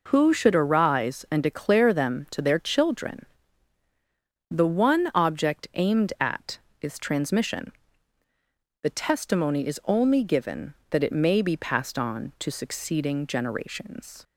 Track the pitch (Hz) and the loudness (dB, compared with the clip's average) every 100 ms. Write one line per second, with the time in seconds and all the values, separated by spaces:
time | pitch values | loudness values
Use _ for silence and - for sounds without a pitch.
0 | - 277 302 320 226 175 147 156 165 135 | 2 2 4 4 4 4 2 4 4 2
1 | 117 - - 156 147 - - 208 240 170 | -2 -6 -4 -2 -2 -4 2 4 4 4
2 | 127 127 143 - 143 156 - - 330 262 | 0 -2 -6 -2 0 0 0 0 0 -2
3 | - - - _ _ _ _ _ _ _ | -8 -10 -18 _ _ _ _ _ _ _
4 | _ _ _ _ _ 165 170 170 240 320 | _ _ _ _ _ 2 2 4 4 4
5 | 349 - 165 156 151 - - - 190 220 | 2 2 2 2 -2 -2 -8 -2 2 2
6 | 202 - 135 - - - _ _ 147 - | 0 0 -4 -4 -10 -16 _ _ -10 -10
7 | - 143 143 208 - 85 - _ _ _ | -4 -2 0 -2 -2 -8 -12 _ _ _
8 | _ _ _ _ _ _ _ _ 151 - | _ _ _ _ _ _ _ _ -6 -4
9 | - 311 - 185 151 143 143 143 - 214 | -2 -2 0 0 0 0 -4 -6 0 2
10 | 254 269 214 139 110 69 - - _ 151 | 4 2 2 0 0 -10 -12 -16 _ 0
11 | 143 156 160 202 185 160 - 123 - - | 0 2 2 2 0 -4 -2 -4 -4 -6
12 | 120 113 - _ - - - - - 156 | -4 -6 -10 _ -8 -8 -10 -10 -4 -2
13 | 143 143 147 127 120 107 - - - - | -2 -4 -4 -4 -2 -6 -8 -12 -14 -16
14 | - - - | -16 -20 -20